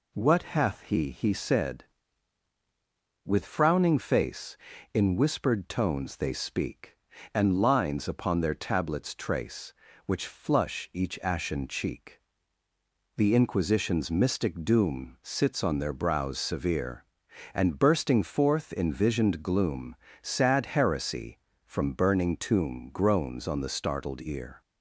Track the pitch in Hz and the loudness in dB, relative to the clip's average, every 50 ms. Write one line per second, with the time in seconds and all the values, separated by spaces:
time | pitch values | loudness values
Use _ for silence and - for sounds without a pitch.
0 | _ _ _ 104 104 143 165 175 - - - 160 135 104 - - - - 104 87 | _ _ _ 0 2 4 2 2 0 -2 0 2 2 2 0 -6 -6 -2 0 0
1 | 76 67 - - - 107 98 - - - 139 113 80 67 65 - - _ _ _ | 0 -2 -4 -2 0 0 0 -2 0 0 0 0 0 -2 -6 -10 -16 _ _ _
2 | _ _ _ _ _ _ _ _ _ _ _ _ _ _ _ _ _ _ _ _ | _ _ _ _ _ _ _ _ _ _ _ _ _ _ _ _ _ _ _ _
3 | _ _ _ _ _ - 98 101 - - - - 151 156 175 185 180 170 160 123 | _ _ _ _ _ 0 0 0 0 -2 0 2 4 4 4 4 4 4 4 2
4 | - - 135 110 - 65 - - - - - _ - - - - - _ - 113 | 2 2 2 2 2 0 -4 -10 -16 -16 -18 _ -20 -20 -20 -20 -20 _ 0 2
5 | 101 95 90 92 135 156 - - - 139 117 104 92 _ - - 110 90 73 69 | 2 4 4 2 2 0 0 -2 0 0 0 0 -2 _ -2 0 0 0 0 -2
6 | 67 - - _ 76 69 65 - - - _ - 76 60 - _ - - _ _ | -4 -8 -6 _ -4 -4 -4 -6 -8 -4 _ -2 -4 -4 -6 _ -20 -20 _ _
7 | _ _ - - - - - 110 101 101 90 92 104 123 139 127 95 76 73 71 | _ _ -20 -20 -20 -6 0 2 2 4 4 4 4 4 4 2 2 0 -2 -2
8 | - - 82 - - 95 87 87 82 78 78 - - - 113 92 90 78 76 71 | -4 -6 -6 -4 -2 0 0 2 0 0 -2 -4 -4 -2 -2 -2 0 -2 -6 -6
9 | - - - - - - - 67 60 - - - - - _ _ _ - - - | -8 -10 -14 -10 -4 -4 -4 -4 -4 -8 -12 -16 -16 -18 _ _ _ -20 -20 -14
10 | _ - 95 90 - - - - - - 147 127 98 - - - - - - 90 | _ -4 -4 -4 -4 -12 -14 -12 -2 0 0 0 0 -2 -6 -10 -12 -8 -4 -2
11 | 92 87 - - - 92 90 82 - - 85 71 67 67 - - - 85 60 - | -2 -2 -4 -6 -4 -4 -2 -2 -4 -4 -4 -4 -4 -6 -6 -6 -4 -6 -6 -8
12 | _ - - _ _ _ _ _ _ _ _ _ _ _ _ _ _ _ _ _ | _ -20 -20 _ _ _ _ _ _ _ _ _ _ _ _ _ _ _ _ _
13 | _ _ _ - 107 104 113 123 123 - - 104 85 80 107 104 - - 90 82 | _ _ _ 0 2 4 6 4 4 4 2 0 2 2 2 0 2 0 0 0
14 | 69 - 82 90 120 131 - - - - 82 85 80 78 117 117 101 82 67 65 | 0 0 2 2 2 2 0 -2 -4 -4 -4 -4 0 2 4 4 4 2 0 -4
15 | 65 64 - _ _ - - - 147 135 - - - 87 78 71 71 73 69 65 | -8 -12 -16 _ _ -12 -2 0 0 0 0 -2 0 0 0 0 0 -2 -2 0
16 | 85 85 78 73 69 67 65 - - - 85 69 71 90 82 73 65 62 62 - | 0 0 0 0 -2 -4 -6 -6 -6 -4 -6 -2 0 0 0 0 -2 -6 -8 -12
17 | _ _ _ _ _ _ - - - - - - 95 87 73 71 - 143 165 - | _ _ _ _ _ _ -20 -20 -20 -8 -2 0 0 0 2 4 4 4 4 2
18 | - - 131 110 90 - - - 143 143 147 160 - - - - 90 82 69 65 | 2 2 2 2 2 0 0 2 2 2 2 0 -4 -6 -4 -2 -2 -2 2 2
19 | 101 117 113 117 113 104 85 78 78 92 90 98 98 82 71 65 64 62 60 _ | 2 2 4 4 2 2 2 0 -2 0 0 2 2 0 -2 -4 -8 -12 -14 _
20 | _ - - - - - - - 131 127 135 139 123 - - 156 135 98 76 65 | _ -20 -20 -16 -12 -10 -2 0 2 2 2 0 0 -2 0 2 2 2 0 -2
21 | - - - 64 57 57 - _ _ _ _ _ _ _ - 98 76 71 65 - | -4 -6 -8 -8 -10 -10 -16 _ _ _ _ _ _ _ -4 -2 -2 -2 0 2
22 | 92 95 98 92 87 87 82 - - - 117 98 82 67 64 64 62 67 71 73 | 2 4 4 4 2 0 0 -2 0 2 2 2 2 0 -4 -8 -12 -12 -2 0
23 | 92 104 104 92 71 65 64 62 67 85 78 71 67 69 - - - - 71 69 | 2 4 4 2 0 -2 -6 -8 -6 -4 -4 -2 -4 -4 -6 -6 -4 -4 -4 -4
24 | 67 71 67 65 64 76 71 65 62 62 65 - _ _ _ _ | -6 -6 -8 -8 -8 -8 -6 -6 -8 -12 -14 -20 _ _ _ _